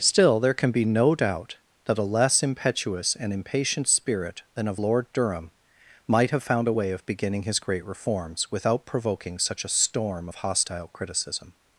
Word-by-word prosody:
Still 180 - +7
there 130 +3 +3
can 130 - +1
be 120 0 +2
no 115 +7 +4
doubt 105 - -2 0.3
that 110 -1 0
a - - +1
less 115 +6 +5
impetuous 125 -9 -1
and 105 -4 -6
impatient 135 +7 -2
spirit - - +2
than 115 -2 -3
of 105 0 -5
Lord 120 +4 0
Durham 85 -10 -2 0.6
might 120 +4 +4
have 145 -4 -1
found 120 -1 +1
a - - +3
way 110 -4 0
of 95 0 -7
beginning 100 -1 -3
his 110 -1 +1
great 90 -3 -4
reforms 95 -4 -4
without 115 +4 -1
provoking 100 -8 -4
such - - 0
a - - -10
storm 90 -6 +1
of 85 - -13
hostile 90 -3 -1
criticism. - - -5
110 Hz, 180 wpm, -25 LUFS, 95-120 Hz, 0.6 s, Still